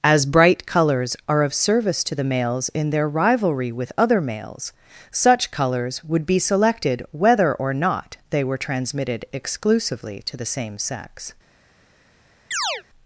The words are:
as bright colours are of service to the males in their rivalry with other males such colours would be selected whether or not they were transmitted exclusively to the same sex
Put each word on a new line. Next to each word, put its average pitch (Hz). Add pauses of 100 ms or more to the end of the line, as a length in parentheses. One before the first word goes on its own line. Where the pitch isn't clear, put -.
as 151
bright 165
colours 139 (140)
are 151
of 139
service 208
to -
the 139
males 127
in 151
their 151
rivalry 160
with 120
other 226
males 110 (380)
such -
colours 127
would 156
be 185
selected 196
whether 190
or 135
not 143 (140)
they 147
were 131
transmitted 127
exclusively 127
to -
the 120
same 107
sex - (1700)